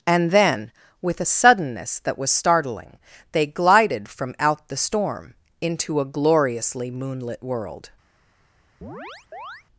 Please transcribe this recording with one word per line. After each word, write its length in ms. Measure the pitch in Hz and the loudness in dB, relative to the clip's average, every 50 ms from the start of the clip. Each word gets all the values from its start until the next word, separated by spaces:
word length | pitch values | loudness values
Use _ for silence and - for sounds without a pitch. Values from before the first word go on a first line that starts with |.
| _ | _
And 260 | - - 175 170 165 | 2 2 4 2 4
then, 400 | 180 208 208 175 127 107 107 117 _ _ _ _ _ _ | 4 4 4 4 2 -2 -6 -12 _ _ _ _ _ _
with 200 | - 180 170 - | -4 -4 -4 -2
a 40 | 180 | -4
suddenness 720 | - - - - 247 247 202 165 131 117 95 101 - - - | -4 -2 6 6 6 6 6 0 -6 -6 -8 -10 -10 -12 -6
that 180 | _ 143 - | _ -6 -4
was 140 | - 135 135 | -4 -2 -2
startling, 680 | - - - 180 170 165 147 131 113 90 - - - _ _ _ - - _ _ | -2 0 2 2 2 2 0 -4 -8 -10 -12 -18 -20 _ _ _ -20 -20 _ _
they 140 | - 160 151 | 0 0 0
glided 640 | 147 151 - 175 180 190 220 226 202 135 107 101 - | 0 -2 2 4 6 6 6 6 2 -2 -6 -8 -14
from 260 | - - 143 127 123 - | -10 -8 -8 -8 -4 0
out 280 | 143 151 151 - _ | 0 0 0 0 _
the 100 | _ 135 | _ -6
storm 580 | 139 - - - 214 202 156 117 95 82 - - _ _ _ _ _ | -6 -4 -2 -2 -2 -2 -2 -4 -8 -12 -16 -20 _ _ _ _ _
into 400 | - 170 170 156 - - 156 147 | -4 -4 -4 -4 -4 -2 -2 -2
a 60 | 139 | -2
gloriously 880 | 135 139 147 143 156 165 156 143 127 117 117 - - - 127 123 127 | -2 -4 0 2 4 4 4 4 2 -2 -4 -6 -6 -6 -6 -8 -8
moonlit 500 | 123 127 135 135 131 131 123 117 113 - - | -6 -8 -8 -8 -8 -8 -8 -8 -8 -8 -8
world. 480 | 127 127 117 104 87 73 - - - _ _ _ _ _ _ _ _ _ _ _ _ _ _ _ _ _ _ - 233 339 480 - 415 587 762 _ _ 640 762 932 - 831 1077 1077 _ _ | -6 -6 -6 -6 -8 -12 -14 -16 -20 _ _ _ _ _ _ _ _ _ _ _ _ _ _ _ _ _ _ -18 -16 -14 -14 -14 -16 -18 -20 _ _ -18 -16 -16 -16 -18 -20 _ _ _